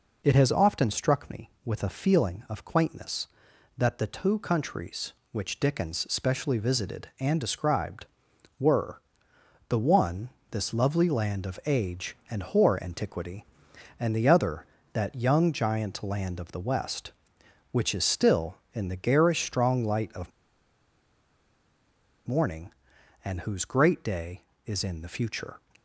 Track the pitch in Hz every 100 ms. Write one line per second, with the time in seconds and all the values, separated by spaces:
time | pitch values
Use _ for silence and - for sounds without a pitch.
0 | _ _ 143 131 127 - 202 - 117 -
1 | - 143 - - 110 _ - 107 98 -
2 | 190 185 98 92 - 107 - 160 165 -
3 | - - - _ _ _ _ - 120 -
4 | 110 - 190 208 - 170 - 101 87 -
5 | - _ _ 110 95 - 147 - 80 85
6 | - - 131 127 - 120 113 131 95 -
7 | - _ 135 156 113 - 151 127 85 95
8 | - _ _ _ _ _ 139 127 - -
9 | _ _ _ _ _ _ _ 120 123 185
10 | 87 90 120 _ _ 107 - 113 135 165
11 | 175 127 104 101 92 95 - 135 92 90
12 | - - _ 107 85 202 175 92 92 85
13 | 87 - 87 101 - _ _ - - -
14 | 117 110 120 180 90 76 - _ _ 117
15 | 104 127 120 151 170 143 110 110 107 -
16 | 101 98 95 87 82 90 101 131 - -
17 | - _ _ _ - _ _ 123 - 95
18 | - - 240 107 80 - _ 113 92 92
19 | 120 143 170 160 - - 123 127 110 107
20 | 110 98 87 _ _ _ _ _ _ _
21 | _ _ _ _ _ _ _ _ _ _
22 | _ _ - 139 131 80 85 _ _ _
23 | _ _ 101 90 110 95 - 131 160 -
24 | - 90 85 92 _ _ - 101 98 82
25 | 85 - 117 - - - _ _